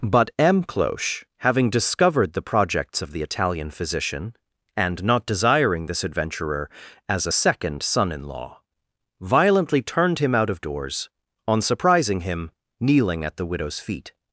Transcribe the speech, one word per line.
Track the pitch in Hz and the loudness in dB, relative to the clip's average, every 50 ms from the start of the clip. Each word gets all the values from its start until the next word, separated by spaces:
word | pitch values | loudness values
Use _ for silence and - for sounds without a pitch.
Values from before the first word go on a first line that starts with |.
But | - 107 95 123 110 - _ - | 0 2 4 4 2 2 _ 2
M. | 151 170 196 190 170 | 4 4 4 4 0
Cloche, | - - 101 80 62 - - - - - - - _ _ | -2 0 0 0 0 0 -4 -6 -6 -6 -8 -12 _ _
having | _ - 127 123 131 127 113 | _ 0 2 2 4 2 2
discovered | 101 120 - - - - 180 180 156 139 101 82 - | 2 0 0 0 2 2 2 4 4 2 0 0 -2
the | 98 | -8
projects | - - - 110 101 85 87 85 69 _ - - | -6 0 2 2 2 2 0 -4 -4 _ -6 -8
of | 87 71 | -8 -6
the | 76 80 | -6 -6
Italian | 76 - - - 95 90 90 80 76 76 | -6 -4 -2 -2 -2 -2 -2 -2 -6 -8
physician, | - - 90 80 82 76 - - - 71 87 113 - _ _ _ _ _ _ _ _ | -6 -6 -6 -4 -4 -4 -4 -4 -6 -6 -8 -10 -12 _ _ _ _ _ _ _ _
and | 107 95 90 87 82 92 | -2 -2 -2 -2 -2 0
not | 107 120 120 _ | 0 0 0 _
desiring | - 107 92 107 117 135 156 143 110 87 82 82 | -2 -2 2 2 2 4 4 2 2 0 -2 -4
this | 76 87 - - | -6 -6 -4 -4
adventurer | 87 76 80 78 82 - - 82 76 76 73 73 - - - - - - _ _ | -4 -2 -4 -4 -4 -4 -6 -4 -4 -4 -4 -6 -8 -12 -20 -20 -20 -20 _ _
as | - 101 92 82 | -4 -2 -2 0
a | 85 | -2
second | 78 - - 190 139 _ - 82 73 71 | -2 0 0 0 0 _ -4 -6 -6 -4
son | - - - 127 101 90 | -6 -2 0 0 0 0
in | 80 71 71 | -2 -8 -10
law, | 71 67 64 62 - - _ _ _ _ _ _ _ _ _ _ _ _ _ | -10 -10 -10 -12 -14 -16 _ _ _ _ _ _ _ _ _ _ _ _ _
violently | 92 92 117 143 175 202 196 196 170 - - 139 | -4 2 2 4 4 6 4 4 2 2 0 0
turned | 117 - - 165 175 180 170 - | 0 0 0 0 2 2 2 0
him | 147 127 127 | 0 2 2
out | 113 110 104 | 2 2 0
of | 95 80 | -2 -6
doors | - 78 71 71 69 67 - - - - _ _ _ _ _ _ _ - | -6 -8 -6 -6 -6 -8 -8 -10 -10 -12 _ _ _ _ _ _ _ 0
on | 110 110 | 0 0
surprising | 104 - 120 - - 180 180 175 143 107 98 92 | 2 0 -2 2 4 4 4 4 2 0 -2 -2
him | 85 92 87 85 85 82 _ _ _ _ _ _ | -2 -4 -6 -6 -6 -10 _ _ _ _ _ _
kneeling | 117 131 147 143 117 92 85 80 78 | 2 4 4 4 4 2 0 -2 -4
at | 76 _ | -6 _
the | - 90 | -6 -4
widow's | 85 87 80 78 73 - - | -4 -4 -4 -4 -6 -8 -8
feet. | - - 98 67 - - _ _ _ _ | -8 -8 -8 -8 -8 -18 _ _ _ _